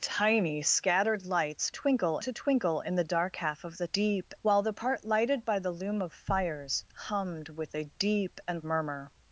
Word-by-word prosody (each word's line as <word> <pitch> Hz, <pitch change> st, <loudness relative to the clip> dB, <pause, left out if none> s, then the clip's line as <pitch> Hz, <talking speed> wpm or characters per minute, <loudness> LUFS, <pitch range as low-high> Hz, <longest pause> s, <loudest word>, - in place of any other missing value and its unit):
Tiny 205 Hz, -8 st, +3 dB
scattered 195 Hz, +5 st, +4 dB
lights 170 Hz, -5 st, 0 dB
twinkle 210 Hz, -, +1 dB
to 255 Hz, +3 st, -4 dB
twinkle 230 Hz, -, +1 dB
in 180 Hz, -, -3 dB
the 175 Hz, -1 st, +2 dB
dark 170 Hz, +3 st, 0 dB
half 155 Hz, -1 st, -3 dB
of 170 Hz, 0 st, -9 dB
the 175 Hz, -1 st, -2 dB
deep, 205 Hz, -2 st, 0 dB
while 205 Hz, -1 st, +5 dB
the 220 Hz, +1 st, 0 dB
part 245 Hz, +5 st, -2 dB
lighted 225 Hz, +4 st, +2 dB
by 215 Hz, -3 st, +1 dB
the 185 Hz, -1 st, -2 dB
loom 195 Hz, +4 st, -3 dB
of 175 Hz, -4 st, -5 dB
fires 155 Hz, -6 st, -1 dB
hummed 180 Hz, -7 st, -4 dB
with 155 Hz, 0 st, -8 dB
a 155 Hz, 0 st, -2 dB
deep 205 Hz, -2 st, 0 dB
and 170 Hz, -2 st, -3 dB
murmur. 150 Hz, -3 st, -3 dB
185 Hz, 180 wpm, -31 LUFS, 160-210 Hz, -, while